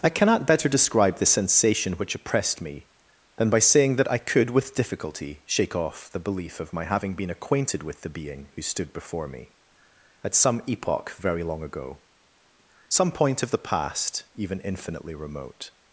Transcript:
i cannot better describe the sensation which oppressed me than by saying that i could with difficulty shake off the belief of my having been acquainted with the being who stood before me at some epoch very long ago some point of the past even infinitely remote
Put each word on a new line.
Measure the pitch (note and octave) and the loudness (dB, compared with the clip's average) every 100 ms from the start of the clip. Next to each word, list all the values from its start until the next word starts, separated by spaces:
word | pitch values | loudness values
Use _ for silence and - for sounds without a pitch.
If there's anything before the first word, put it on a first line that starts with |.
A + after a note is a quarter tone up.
i | F#3+ | 2
cannot | - G#3 A3+ C#3+ | 4 6 6 4
better | D#3 C#3+ | 4 4
describe | C3+ - A2+ G2 F2 | 4 4 6 4 4
the | F#2+ | 2
sensation | - F#2+ - A2+ A2 - | 4 4 4 4 2 -2
which | F2 G2+ | -4 -4
oppressed | - - A2+ - - | -6 -2 0 0 -4
me | D#2+ C#2+ - _ _ _ _ - | -8 -10 -16 _ _ _ _ 0
than | A2+ | 4
by | A2+ | 6
saying | - D3+ C3+ B2+ | 6 6 6 2
that | - | 2
i | B2 | 0
could | - - C3+ | 2 2 4
with | B2+ - | 2 0
difficulty | - B2 F#2 D#2+ - C#2+ D2 | -4 -4 -4 -8 -8 -10 -12
shake | - - F#2+ | -4 -2 0
off | F2+ D#2 - - | -2 -4 -8 -12
the | F2+ | -8
belief | F#2 F#2+ E2+ - | -6 -6 -8 -10
of | E2 | -8
my | E2+ | -8
having | E2 G2 G2 | -2 -2 -2
been | F#2 F#2 | -6 -6
acquainted | E2+ - C#3 C3+ D#2 | -8 -2 0 0 -4
with | D#2 - | -6 -10
the | E2+ | -10
being | D#2+ D2 C#2 C#2 | -8 -10 -10 -12
who | - | -10
stood | - - D#2 | -6 -6 -6
before | E2 - F2 D2+ | -10 -8 -8 -8
me | B1+ - _ _ _ _ _ _ _ | -12 -16 _ _ _ _ _ _ _
at | G#2+ | -2
some | - C3 A#2 | 2 2 2
epoch | - A#2 - D2 - - | -4 -4 -2 -2 -4 -4
very | F#2 E2+ | -2 -2
long | E2+ D#2+ | -4 -6
ago | D#2 D2+ C2 C#2+ _ _ _ _ _ _ _ _ _ | -8 -10 -12 -14 _ _ _ _ _ _ _ _ _
some | - F3+ | 2 2
point | - C#3+ C3 | 4 2 2
of | B2 | -2
the | A2 | -2
past | - F2 D2 - - - - | 0 -2 -2 -4 -6 -8 -12
even | - G2 F#2+ | -8 -6 -4
infinitely | G2 F#2 - D#2+ E2 | -6 -8 -8 -10 -10
remote | D2+ D2+ D2 C2 - - _ _ | -10 -10 -10 -12 -14 -18 _ _